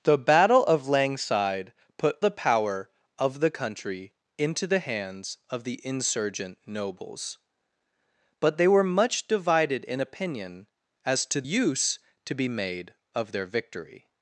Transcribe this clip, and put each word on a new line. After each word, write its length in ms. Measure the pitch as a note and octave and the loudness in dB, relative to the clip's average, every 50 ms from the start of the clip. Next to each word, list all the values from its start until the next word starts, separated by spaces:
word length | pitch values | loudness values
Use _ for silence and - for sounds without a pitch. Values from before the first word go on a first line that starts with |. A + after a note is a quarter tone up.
| _ | _
The 140 | D#3+ D3+ | 6 4
battle 460 | C#3 A#2+ D3 D3+ E3 F#3 G#3 B3 C4 - | 4 6 6 8 8 8 8 6 6 6
of 240 | - D#3+ D3+ C3 | 6 4 2 4
Langside 840 | C3+ C#3+ C#3 C3+ C3+ C3+ C3+ - - A#2+ G#2 G2+ G2 F#2+ G2 F#2+ F#2+ _ _ _ _ _ - | 2 4 4 4 2 0 -4 -2 0 0 0 2 0 -2 -4 -6 -10 _ _ _ _ _ -2
put 180 | - D3 - _ | 0 0 0 _
the 120 | - G#3 | 0 0
power 580 | G3+ - - C#3 A#2 A2+ G#2+ G#2 G2 F#2+ F#2+ _ _ _ _ _ _ - | 0 0 0 2 2 2 2 0 -4 -6 -8 _ _ _ _ _ _ -2
of 220 | C3 C#3 C3 C#3+ | -2 -2 0 0
the 100 | D3+ D#3+ | -2 -2
country 600 | - - C#3 A2 G#2 - - G#2 F#2+ F#2 F#2+ G2 _ _ _ _ _ - | 0 -2 -6 -6 -6 -8 -8 -8 -8 -8 -10 -14 _ _ _ _ _ -4
into 280 | D3 D3+ E3 - G3 | -2 -2 -2 -4 -2
the 120 | F3 F#3+ F#3 | 0 0 0
hands 580 | E3 C#3 A#2 G#2+ G2 F#2+ F#2+ F#2+ G2 - - _ _ _ | 0 -2 -4 -4 -4 -6 -10 -12 -12 -12 -14 _ _ _
of 140 | B2+ B2 A2 | -8 -8 -6
the 160 | B2 A#2+ - - | -8 -8 -8 -6
insurgent 720 | C3 C3+ C3 B2 - - A#2+ G#2+ G#2 G2 - G2+ F#2 F2+ _ _ | -6 -4 -4 -2 -2 -2 -2 -4 -4 -4 -6 -10 -10 -12 _ _
nobles; 720 | G#2+ G#2 G#2+ G2+ G2 F#2 F#2 - - - - - - - _ _ _ _ _ _ _ _ _ _ _ _ _ _ _ _ _ _ _ _ _ | -10 -8 -6 -6 -6 -8 -10 -14 -14 -12 -12 -12 -12 -14 _ _ _ _ _ _ _ _ _ _ _ _ _ _ _ _ _ _ _ _ _
but 160 | - D3+ D#3 | 0 0 2
they 100 | D#3+ F3 | 4 4
were 160 | F#3 G3+ G3 | 6 6 6
much 440 | G3 F#3 F3+ F#3+ A3 B3 - - - | 4 4 2 2 2 2 0 -6 -2
divided 580 | - A3 G3+ E3+ F3+ D#3+ D#3+ D#3+ D3 C3+ A#2+ A#2+ | -2 -4 -2 0 2 2 2 2 0 -2 -6 -4
in 160 | - B2+ C3+ | -6 -4 -6
opinion 640 | C3+ - - - F#3+ F3+ D3 A2+ F#2+ F2+ F2 F#2 G#2+ _ _ _ _ _ _ _ _ | -6 -6 -6 -8 -6 -6 -6 -8 -10 -12 -14 -16 -20 _ _ _ _ _ _ _ _
as 220 | C3 C3 B2+ - | -2 -2 -2 -2
to 160 | _ - D3 | _ -4 -6
use 560 | B2+ C3+ F3+ B3+ B3+ E3+ C3+ - - - - - _ _ _ _ _ | -4 -2 -2 0 0 0 0 0 -4 -4 -4 -8 _ _ _ _ _
to 100 | - D3+ | -8 -4
be 140 | C3+ C3 B2+ | -2 -2 -2
made 440 | A#2+ G#2+ G2 F#2 F2+ F2 F2+ - _ _ _ _ _ | -2 -4 -4 -4 -4 -6 -10 -14 _ _ _ _ _
of 160 | A#2 A2+ G#2+ | -6 -6 -4
their 140 | - G2+ F#2+ | -4 -6 -6
victory. 640 | F2+ G#2 A#2 - _ - F#2 D#2+ - - - _ _ _ _ | -2 -4 -4 -4 _ -14 -14 -14 -14 -18 -20 _ _ _ _